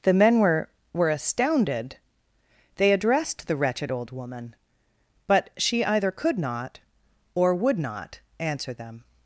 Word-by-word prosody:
The 190 - +5
men 220 +4 +7
were 165 -7 +3 0.3
were 170 -2 +2
astounded; 195 - 0 0.8
they 200 +1 +5
addressed 235 +11 +1
the 165 - 0
wretched 140 -1 -2
old 120 -3 -5
woman, 125 -2 -12 0.7
but 195 -2 +3
she 235 -1 +1
either 210 -1 +1
could 320 - -2
not, 125 -4 -6 0.6
or 180 0 +3
would 250 +10 +1
not 105 - -7 0.2
answer 150 -5 -4
them. 115 0 -15
165 Hz, 135 wpm, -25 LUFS, 125-205 Hz, 0.8 s, men